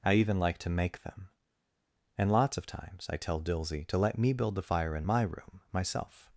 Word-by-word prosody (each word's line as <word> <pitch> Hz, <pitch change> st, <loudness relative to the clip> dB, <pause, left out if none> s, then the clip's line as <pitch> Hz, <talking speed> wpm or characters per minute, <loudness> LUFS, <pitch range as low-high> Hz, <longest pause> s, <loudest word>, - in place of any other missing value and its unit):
I 100 Hz, +1 st, +6 dB
even 105 Hz, -2 st, +4 dB
like 85 Hz, -1 st, +2 dB
to -, -, -5 dB
make 90 Hz, +1 st, -1 dB
them, 95 Hz, -4 st, -13 dB, 0.9 s
and 100 Hz, 0 st, +3 dB
lots 135 Hz, +6 st, +5 dB
of -, -, -6 dB
times 95 Hz, -2 st, -11 dB
I -, -, -2 dB
tell 80 Hz, -2 st, -3 dB
Dilsey 80 Hz, -2 st, -3 dB
to 90 Hz, -, 0 dB
let 105 Hz, +5 st, +3 dB
me 125 Hz, +4 st, +4 dB
build 110 Hz, -5 st, -1 dB
the 95 Hz, -, -3 dB
fire 80 Hz, -3 st, -1 dB
in 80 Hz, +3 st, -5 dB
my 115 Hz, +4 st, +4 dB
room 95 Hz, 0 st, -7 dB
myself. 95 Hz, 0 st, -4 dB
95 Hz, 215 wpm, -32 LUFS, 85-105 Hz, 0.9 s, I